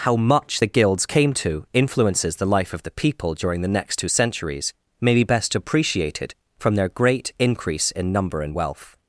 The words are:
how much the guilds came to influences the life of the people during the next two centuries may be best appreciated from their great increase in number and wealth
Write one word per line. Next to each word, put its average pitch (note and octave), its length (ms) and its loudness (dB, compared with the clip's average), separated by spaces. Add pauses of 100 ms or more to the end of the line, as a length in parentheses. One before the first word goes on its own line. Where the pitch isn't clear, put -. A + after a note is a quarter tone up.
how A#2+ 140 2
much A#2 460 0
the A2+ 80 4
guilds G2+ 380 2
came D3 280 2 (100)
to D#2 300 -2
influences A2 640 0
the - 80 -4
life F#2+ 280 0
of E2+ 120 -10
the D#2+ 80 -8
people F2+ 420 -2
during F2 280 -2
the F#2 40 -2
next G2 300 -2
two F2+ 120 -4
centuries E2 680 -2 (260)
may A#2+ 140 4
be A#2+ 80 6
best A#2 320 0
appreciated F#2 800 -2 (240)
from G#2+ 160 2
their G2 140 2
great B2 500 0
increase A2 540 -2
in F#2 200 -2
number F2 300 -2
and D2+ 120 -6
wealth D#2 440 -6 (120)